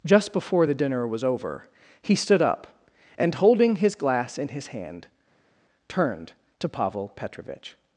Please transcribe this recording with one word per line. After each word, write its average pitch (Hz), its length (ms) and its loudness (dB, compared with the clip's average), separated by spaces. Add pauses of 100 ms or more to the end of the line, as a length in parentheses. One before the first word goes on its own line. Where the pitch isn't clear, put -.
Just 202 300 4
before 175 320 2
the 147 100 2
dinner 131 320 -2
was 113 180 -4
over 107 420 -4 (360)
he 202 140 2
stood 190 260 2
up - 260 0 (500)
and, 170 160 0
holding 214 440 4
his 202 180 0
glass 127 420 -2
in 139 100 -6
his 139 200 -10
hand, 87 400 -12 (800)
turned 104 440 -2 (280)
to 170 80 -2
Pavel 101 480 -4
Petrovich. - 640 -12 (180)